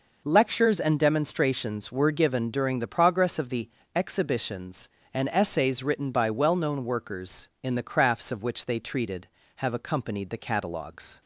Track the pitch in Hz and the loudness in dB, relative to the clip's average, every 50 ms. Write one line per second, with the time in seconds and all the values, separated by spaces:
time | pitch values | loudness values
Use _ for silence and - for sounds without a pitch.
0 | _ _ _ _ _ 147 156 202 233 - - - 226 226 208 - - 156 156 143 | _ _ _ _ _ 4 6 6 6 4 2 4 4 4 4 2 2 2 4 4
1 | 151 147 151 156 151 - - - 147 135 131 - - 113 107 104 101 - 120 131 | 4 4 4 2 -2 -2 0 2 2 2 2 0 -4 -4 -6 -6 -8 -6 0 2
2 | 143 156 151 143 165 143 123 123 117 117 110 139 135 131 131 123 117 110 - - | 2 2 4 2 2 2 2 0 -2 0 0 0 0 0 0 -2 -4 -4 2 4
3 | 170 180 170 185 185 175 - - 139 123 131 120 107 _ _ _ _ _ _ 175 | 4 4 4 4 0 0 0 -4 -4 -2 -4 -4 -4 _ _ _ _ _ _ -2
4 | 190 - - - 170 131 131 117 - - 104 92 90 92 90 - - _ _ _ | -2 -2 -2 -2 0 0 0 -2 -2 -4 -6 -8 -8 -10 -12 -16 -20 _ _ _
5 | _ _ - 131 135 135 - 185 208 - - 160 135 131 131 120 127 143 147 - | _ _ -4 -2 -2 0 2 2 2 2 2 2 2 2 0 0 -2 -2 -2 0
6 | 143 135 123 127 113 113 110 113 143 156 180 185 165 147 147 139 123 117 123 117 | -2 0 2 2 2 2 2 2 2 2 2 2 0 0 -2 -2 -2 -2 -4 -4
7 | - - 101 92 92 92 - - - _ _ _ - 131 123 120 117 - - 160 | -4 -6 -8 -8 -8 -10 -10 -14 -14 _ _ _ -4 -2 -2 -2 -4 -2 2 4
8 | 139 123 117 - - - 127 101 98 120 113 - - - 120 117 - - - 135 | 4 4 4 0 -4 -6 -6 -2 -2 -4 -4 -4 -4 -2 -4 -4 -4 -4 -4 -2
9 | 117 - 95 90 - _ _ _ _ _ _ - - 127 113 120 - - 156 139 | -2 -2 -4 -8 -10 _ _ _ _ _ _ -4 -2 -2 -2 -2 -4 -2 -2 -2
10 | - - 107 101 98 90 117 - - - 113 104 95 87 85 80 76 78 78 - | -2 -2 -4 -4 -4 -6 -8 -10 -4 -2 -2 -2 0 -2 -6 -6 -8 -10 -14 -14
11 | - - - - _ | -16 -16 -16 -16 _